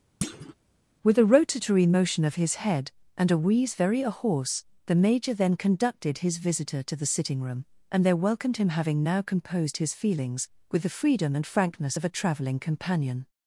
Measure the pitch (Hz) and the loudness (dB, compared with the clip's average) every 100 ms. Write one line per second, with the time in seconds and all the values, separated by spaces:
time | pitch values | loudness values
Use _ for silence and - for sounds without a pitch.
0 | _ _ - - - - _ _ _ _ | _ _ -10 -10 -20 -20 _ _ _ _
1 | 214 220 208 269 320 247 - 190 175 180 | 2 6 8 6 4 -4 2 4 4 4
2 | 180 - 151 165 165 - 214 151 135 _ | 2 0 -2 0 -4 -2 -2 -2 -4 _
3 | - - 180 170 170 233 254 - 180 247 | -16 -2 2 2 2 2 0 0 0 0
4 | 262 - 233 151 131 - - - - 175 | -2 -2 -2 -2 -2 -8 -10 -18 0 4
5 | 202 240 269 208 185 180 196 185 247 - | 4 2 -2 0 0 2 2 2 0 0
6 | 151 139 180 170 175 165 147 139 131 147 | -4 -2 -2 -2 -2 -2 -4 -6 -6 -6
7 | 147 - 151 135 127 127 - - _ 190 | -4 -2 -2 -4 -4 -8 -10 -20 _ 2
8 | 180 170 190 226 254 233 196 160 160 151 | 2 2 0 -2 -4 0 0 0 0 0
9 | 151 190 196 185 - 180 151 - 160 - | 0 -2 -2 -4 -2 -2 -2 -2 -6 -2
10 | 220 160 127 127 - - _ 175 170 - | -2 -2 -4 -6 -10 -14 _ -4 -4 -2
11 | 294 254 151 143 151 220 185 - 139 165 | 0 2 0 -2 0 0 0 -2 -6 -4
12 | 170 - 185 147 131 131 - 151 170 175 | -6 -2 -4 -2 -4 -4 -4 -4 -2 -2
13 | 135 127 131 _ | -2 -6 -10 _